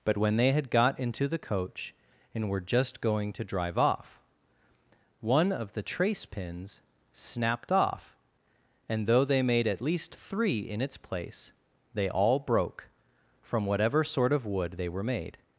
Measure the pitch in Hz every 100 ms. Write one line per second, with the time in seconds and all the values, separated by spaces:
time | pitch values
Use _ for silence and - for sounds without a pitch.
0 | - 104 107 110 127 143 135 120 123 135
1 | 123 - 139 160 - 101 90 - - _
2 | _ _ _ 117 107 98 90 120 131 -
3 | 113 107 104 - 104 95 87 92 139 -
4 | - - _ _ _ _ _ _ _ _
5 | _ _ 110 139 185 147 107 - - -
6 | 190 208 - - 90 87 98 - _ _
7 | _ - - 120 113 120 - 190 107 -
8 | - _ _ _ _ _ _ _ - 110
9 | 107 120 135 135 127 120 110 95 127 170
10 | - - - 196 226 113 107 104 139 -
11 | - 90 - - - _ _ _ _ 107
12 | 95 92 104 139 139 113 87 - - _
13 | _ _ _ _ - 113 101 101 110 143
14 | 151 - 127 143 113 98 87 90 87 90
15 | 110 117 82 - _